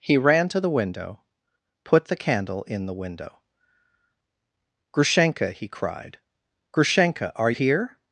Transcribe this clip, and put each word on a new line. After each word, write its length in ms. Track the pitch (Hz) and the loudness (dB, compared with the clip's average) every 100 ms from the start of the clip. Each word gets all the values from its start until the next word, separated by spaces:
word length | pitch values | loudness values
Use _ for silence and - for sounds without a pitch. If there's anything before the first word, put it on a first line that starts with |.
He 160 | - 143 | 2 4
ran 320 | 139 160 180 | 4 2 0
to 100 | 190 | -2
the 100 | 185 | 0
window, 520 | 143 98 92 87 107 _ _ _ _ _ _ | 0 -2 -6 -10 -12 _ _ _ _ _ _
put 200 | - 160 | 2 2
the 100 | - | 2
candle 480 | 180 - 113 95 95 | -6 -2 -2 -2 -8
in 240 | - 104 95 | -6 -6 -6
the 60 | |
window. 460 | 92 92 85 82 _ _ _ _ _ _ _ _ _ _ _ _ _ _ _ _ | -6 -8 -10 -14 _ _ _ _ _ _ _ _ _ _ _ _ _ _ _ _
'Grushenka,' 640 | - 147 - 165 - 92 | 0 2 4 2 0 -6
he 140 | - 107 | -6 -14
cried, 500 | - 87 85 - - _ _ _ _ _ | -6 -8 -8 -16 -20 _ _ _ _ _
'Grushenka, 580 | - 151 - 175 - - | 0 2 4 2 0 -6
are 160 | - 113 | -2 -2
here? 480 | 120 131 156 247 _ _ | 2 0 0 -2 _ _